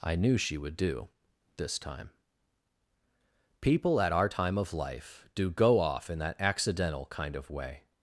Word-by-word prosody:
I 80 - -1
knew 120 +9 +4
she 75 -7 -1
would 75 +1 -8
do 90 -1 -2 0.5
this - - -2
time. - - -11 1.5
People 160 +3 +4
at 85 - +2
our 100 +4 +4
time 95 -1 -1
of 100 -4 -2
life - - -8
do 95 -2 0
go 115 +7 +6
off - - -2
in 85 -2 -5
that 80 +1 -4
accidental 95 -7 0
kind 70 0 -7
of 65 +1 -9
way. 70 -3 -9
90 Hz, 165 wpm, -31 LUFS, 80-100 Hz, 1.5 s, go